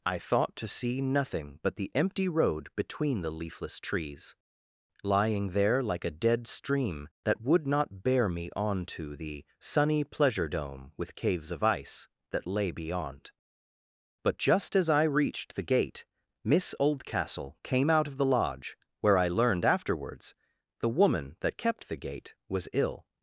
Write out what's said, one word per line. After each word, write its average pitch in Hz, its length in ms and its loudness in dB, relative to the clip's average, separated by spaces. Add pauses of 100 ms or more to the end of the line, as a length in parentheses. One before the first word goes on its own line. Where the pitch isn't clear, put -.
I 92 140 -2
thought 123 380 0
to 113 120 -6
see 123 320 -2
nothing 131 640 -2
but 95 140 0
the 98 180 -4
empty 185 340 0
road 107 480 0
between 123 460 -2
the 82 80 -2
leafless 80 500 -6
trees, 76 560 -4 (680)
lying 101 480 2
there 104 320 4
like 95 200 -2
a 80 140 -4
dead 117 300 2
stream 98 600 -2 (160)
that 107 180 0
would 147 260 2
not 139 340 -2
bear 127 260 4
me 85 280 -2
on 98 320 0 (100)
to 73 180 -8
the 73 300 -10 (140)
"sunny 151 440 2
pleasure 110 460 0
dome 71 500 -6
with - 200 -6
caves 87 340 0
of 82 140 -2
ice" 92 420 0 (240)
that - 160 -2
lay 98 240 0
beyond. 80 600 -6 (920)
But - 160 0
just 180 380 2
as 170 120 4
I 151 140 4
reached 143 540 0
the 90 120 -6
gate, 123 360 0 (400)
Miss 147 340 2
Oldcastle 98 840 -2
came 135 260 0
out 156 160 2
of 135 100 -12
the 135 140 2
lodge, 73 460 0 (240)
where 104 160 6
I 90 100 4
learned 95 380 2
afterwards 80 680 -2 (460)
the 117 100 0
woman 113 520 2
that 85 160 -2
kept - 320 -4
the 82 80 -4
gate 69 400 -10 (100)
was 92 260 -2
ill. 110 360 -2 (140)